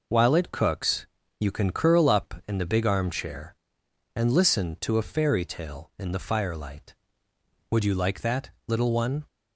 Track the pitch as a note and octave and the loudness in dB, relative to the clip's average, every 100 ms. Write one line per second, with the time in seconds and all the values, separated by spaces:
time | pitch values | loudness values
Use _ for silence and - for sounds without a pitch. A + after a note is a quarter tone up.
0 | _ A2+ A#2+ D#3+ F3 - F#2+ D#2+ - - | _ 4 4 4 0 0 0 0 -2 -4
1 | - _ _ _ G#2 - G2 - D#3+ E3+ | -8 _ _ _ -2 0 -2 2 4 4
2 | D3 G#2+ - - - G2 F2+ A2+ A2 G2 | 4 2 0 -14 -6 -4 0 2 2 2
3 | F#2 - D#2+ D2+ D#2+ _ _ _ _ _ | 0 -4 -8 -10 -14 _ _ _ _ _
4 | _ A#2+ A#2+ C3+ F#3 - E2+ D#2+ - A2+ | _ -2 2 2 2 0 -2 -4 -2 -2
5 | - - D3+ G#2+ F2 - D#2 C#2+ D#2+ - | -2 -2 0 0 -2 -8 -10 -10 -14 -8
6 | F#2+ F#2 - A2 F#2+ E2 C#2 C#2+ - _ | -4 -4 -2 -2 -2 -6 -10 -12 -18 _
7 | _ _ _ _ _ _ _ A2+ G#2 F#2+ | _ _ _ _ _ _ _ 0 2 2
8 | F#2 - A#2 B2+ - _ - A2+ A#2+ A#2 | 0 -2 -4 -4 -6 _ -4 0 0 0
9 | A#2+ D3 D3 _ _ | 0 -4 -8 _ _